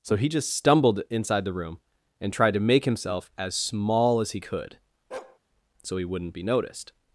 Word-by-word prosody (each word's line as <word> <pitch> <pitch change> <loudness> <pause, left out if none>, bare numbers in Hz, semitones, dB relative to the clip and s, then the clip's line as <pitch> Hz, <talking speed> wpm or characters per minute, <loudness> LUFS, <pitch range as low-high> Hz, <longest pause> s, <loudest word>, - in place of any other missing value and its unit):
So 105 - 0
he 130 +8 +1
just 150 -2 -1
stumbled 140 -8 +5
inside 110 -3 -1
the 100 - -4
room 85 -2 -8 0.4
and 100 - -5
tried 110 +1 +4
to 105 - 0
make 125 +6 +4
himself 90 -8 -3
as 95 -1 -5
small 115 +2 +2
as 110 - -2
he - - -8
could, - - -9 1.0
so 95 - -6
he 90 - -3
wouldn't 90 -2 -7
be - - -11
noticed. - - -3
105 Hz, 185 wpm, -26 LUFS, 95-120 Hz, 1.0 s, stumbled